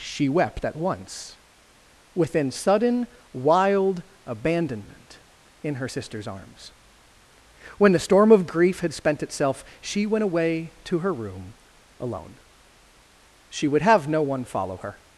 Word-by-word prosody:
She 145 0 -2
wept 180 +7 0
at - - -5
once, 155 - -7 0.8
within 160 -4 0
sudden, 240 - +1 0.3
wild 190 +6 +3 0.2
abandonment, 125 - -5 0.4
in 150 -2 -5
her 130 0 -6
sister's 110 -3 -9
arms. 95 -2 -15 1.1
When 205 -1 +7
the 170 - +4
storm 205 +5 +6
of 195 -6 +8
grief 175 +4 +2
had 170 -2 -3
spent 155 -2 -1
itself 135 -2 -3 0.2
she 205 +1 -2
went 215 0 0
away 165 -4 -1
to 175 -2 -2
her 195 +2 -2
room 100 - -12 0.5
alone. - - -10 1.1
She - - -2
would 150 +1 +2
have 210 -6 +5
no 155 0 +1
one 135 -4 -3
follow 95 -3 -6
her. 100 +2 -12
160 Hz, 135 wpm, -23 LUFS, 130-190 Hz, 1.1 s, of